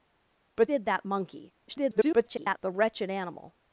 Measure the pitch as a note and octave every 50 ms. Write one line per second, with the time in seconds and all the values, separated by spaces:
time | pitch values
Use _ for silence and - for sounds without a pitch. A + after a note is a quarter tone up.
0 | _ _ _ _ _ _ _ _ _ _ _ - A3+ - D4 C4+ G3 A3+ F#3+ -
1 | - G3 G3 G3 F#3+ - - - - - _ _ _ - - C#4 C#4+ C4+ - G#3
2 | A3+ D4+ E4+ A#3+ - - - A#3+ - G3+ F#3+ - - F#3+ F3+ F#3+ A3 A3+ - -
3 | G#3+ F3 F#3+ G3 F#3 F3 D#3 - - D#3 _ _ _ _